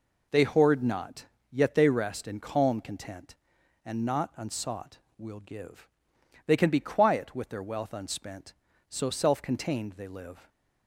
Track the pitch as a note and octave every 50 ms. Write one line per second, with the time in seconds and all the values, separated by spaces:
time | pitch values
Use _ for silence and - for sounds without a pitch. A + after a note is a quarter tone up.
0 | _ _ _ _ _ _ - C#3+ C#3+ - - D#3+ D3+ D3 D3 C3+ B2 A#2+ G#2 F#2
1 | F2 - - - - _ _ _ _ _ - B2 C#3+ C3 - - D3+ D3 B2+ A#2+
2 | G#2+ G#2 G#2 - - A2 G2+ G#2 - - - C#3+ C#3 C3 A#2+ G#2+ - - G#2+ -
3 | - - F#2+ F2+ F2 - - _ _ _ _ _ _ _ _ _ _ A2+ A2+ A2+
4 | A#2 B2 B2+ C#3+ E3+ - _ - A2 G#2+ - - - C3 A#2 G2 - - - _
5 | _ _ _ - A2 A2 G#2 G#2 G2 - A2 G#2 F#2 D#2+ - - - _ _ _
6 | _ _ _ _ _ _ _ - _ - D#3 - F#3 E3 D3 C#3 - - - -
7 | G#3 A3 D#3+ G#2 - - - C3 A2 _ - G#2 F#2+ G2+ A2 G#2+ A2 - - G#2
8 | G2 F#2 - - - G2+ F#2+ F#2+ - - _ _ _ _ _ _ _ _ - -
9 | C#3 B2+ B2+ - - D3+ C#3 - - - B2+ A#2 - - D3 A#2 G#2+ G#2+ G2 G2
10 | G2 F#2+ F#2 F#2+ F2+ F2 F2 - - _ _ _ _ _ _ _ _